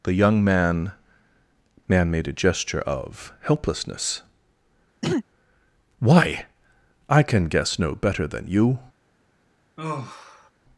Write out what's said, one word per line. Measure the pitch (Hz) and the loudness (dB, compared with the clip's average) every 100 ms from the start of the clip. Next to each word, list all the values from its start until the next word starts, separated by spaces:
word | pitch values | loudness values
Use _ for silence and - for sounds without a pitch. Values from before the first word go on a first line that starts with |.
The | - | 0
young | 92 101 107 | 2 4 4
man | 101 92 87 85 85 - _ _ _ _ _ _ _ _ - | 2 2 2 0 -4 -10 _ _ _ _ _ _ _ _ 0
man | 92 85 | 2 2
made | 82 76 | 0 -4
a | |
gesture | 73 95 85 - 80 | 0 0 0 -6 -6
of | - 67 - - - - | -4 -6 -8 -16 -20 -12
helplessness. | - 151 - - - - - - _ _ _ _ _ _ _ _ - 302 - _ _ _ _ _ _ _ | -2 -2 -2 -6 -8 -8 -8 -8 _ _ _ _ _ _ _ _ -2 -2 -4 _ _ _ _ _ _ _
"Why? | 113 170 80 73 - _ _ _ _ _ - | 6 6 4 -4 -12 _ _ _ _ _ 2
I | 143 | 2
can | 143 107 | 4 0
guess | 82 80 71 - | 2 0 -2 -2
no | 80 | -4
better | - 104 92 78 | -2 -4 -2 -6
than | 55 80 | -6 -2
you." | 95 117 127 - _ _ _ _ _ _ _ _ - 160 147 120 - - - _ _ _ | 2 2 0 -8 _ _ _ _ _ _ _ _ -12 -10 -10 -12 -18 -20 -20 _ _ _